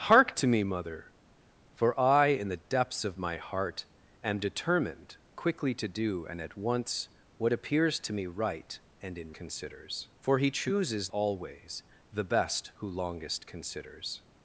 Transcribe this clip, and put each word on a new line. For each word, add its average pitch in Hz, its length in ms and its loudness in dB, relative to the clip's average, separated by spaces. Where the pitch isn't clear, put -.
Hark 247 320 8
to 135 100 4
me, 113 160 6
mother: 85 500 -4
for - 280 2
I 139 320 6
in 113 180 2
the 92 160 -4
depths - 420 0
of 92 140 -4
my 87 180 -2
heart 95 500 -4
am 104 160 0
determined - 800 -2
Quickly 147 380 -2
to 107 160 -4
do, 98 360 -2
and 85 140 -8
at 78 160 -10
once, 117 540 -2
what 117 160 2
appears 151 480 2
to - 140 -6
me 101 120 -2
right 90 540 -4
and 92 160 -8
in 80 140 -10
considers; - 760 -10
For 135 200 2
he 139 120 4
chooses 131 640 -2
always 95 760 -4
the 104 140 -2
best 104 540 0
who 104 100 -6
longest 87 580 -6
considers. - 760 -10